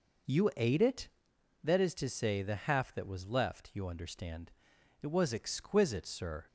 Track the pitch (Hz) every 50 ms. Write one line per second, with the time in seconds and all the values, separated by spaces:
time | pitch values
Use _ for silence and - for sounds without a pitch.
0 | _ _ _ _ _ - 131 160 208 202 - - 117 117 127 165 220 262 262 -
1 | - - _ _ _ _ _ _ _ _ _ _ - 143 175 196 190 175 - -
2 | 147 123 - - 123 110 101 98 95 98 104 101 - - 147 135 127 - - 101
3 | 95 95 95 90 92 98 117 127 117 90 - - - - _ 101 95 90 85 82
4 | 85 80 - - - 85 80 82 85 - - _ _ _ _ _ _ _ _ _
5 | - 147 156 185 180 127 113 104 - - - - - - - 208 208 143 107 90
6 | - - - - 98 85 78 76 - _